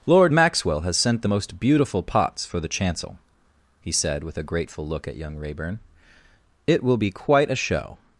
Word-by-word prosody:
"Lord 175 +1 +7
Maxwell 165 - +4
has 90 0 -1
sent 115 -2 +2
the 100 - -1
most 100 -2 -2
beautiful 130 - +2
pots - - 0
for 85 - -5
the 80 - -6
chancel," 90 -2 -4 0.6
he - - -10
said, 75 +1 0
with 80 -2 -11
a 75 - -5
grateful 75 -1 -6
look 80 -1 -7
at - - -9
young 75 -1 -11
Raeburn. 80 +7 -8 0.9
"It - - +3
will 125 -1 +3
be 105 -2 -1
quite 145 +6 +3
a 130 - -1
show." - - -3
95 Hz, 190 wpm, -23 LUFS, 80-130 Hz, 0.9 s, Lord